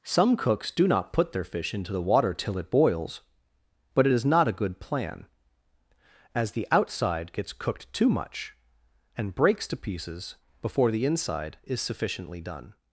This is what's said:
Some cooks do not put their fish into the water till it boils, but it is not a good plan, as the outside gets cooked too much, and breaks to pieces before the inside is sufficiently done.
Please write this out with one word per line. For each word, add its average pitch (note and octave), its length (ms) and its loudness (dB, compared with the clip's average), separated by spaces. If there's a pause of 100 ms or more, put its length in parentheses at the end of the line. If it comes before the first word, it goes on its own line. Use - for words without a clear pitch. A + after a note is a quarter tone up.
Some A3+ 320 4
cooks - 360 0
do F#3 160 4
not G#2 260 0
put E3+ 180 2
their F#2+ 120 -4
fish - 300 -6
into G2 200 -6
the F#2 80 -2
water G2+ 320 2
till F#2+ 240 -4
it F2+ 140 -6
boils, A2 500 2 (720)
but C3 140 4
it C3+ 60 6
is A#2+ 140 4
not D#3 220 6
a G#2+ 60 0
good F#2 260 -2
plan, F#2 480 -6 (1040)
as A#2 200 -2
the A2+ 180 -4
outside F2 600 0
gets - 200 -6
cooked - 400 -6
too B3 160 4
much, - 460 -4 (640)
and G2+ 180 -4
breaks F#3+ 320 2
to - 100 -6
pieces F2 600 -10 (240)
before A#2 300 2
the A2 140 0
inside E2 580 -4
is B2+ 180 -6
sufficiently F2 600 -6
done. E2+ 340 -12 (180)